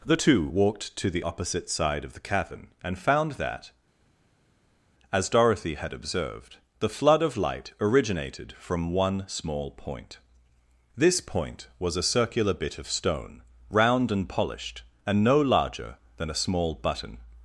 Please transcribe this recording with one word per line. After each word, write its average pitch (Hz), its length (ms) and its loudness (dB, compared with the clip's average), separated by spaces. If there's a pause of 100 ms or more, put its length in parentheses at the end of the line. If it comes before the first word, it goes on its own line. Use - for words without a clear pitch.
The 156 120 4
two 107 300 4
walked 101 520 0
to 101 140 -2
the 82 140 -4
opposite 85 480 -6
side 73 340 -2
of 67 80 -14
the - 60 -18
cavern - 480 -4 (160)
and 90 160 -6
found 139 340 0
that, 62 380 -6 (1400)
as 95 160 2
Dorothy 110 460 4
had 73 180 -8
observed, 60 640 -6 (220)
the 110 100 0
flood 151 320 4
of 139 160 -2
light 67 420 -4
originated 104 760 0
from 85 380 -2
one 95 360 0
small 73 440 -6
point. - 460 -12 (800)
This 175 240 4
point - 460 -4 (100)
was 87 180 -2
a - 80 0
circular 113 500 2
bit 78 260 -4
of 71 100 -12
stone, 64 540 -4 (260)
round 117 420 4
and 95 160 0
polished, - 560 -4 (220)
and 104 180 2
no 135 160 6
larger 76 580 0 (200)
than 80 120 -4
a - 120 -6
small 87 320 0
button. - 460 -4 (240)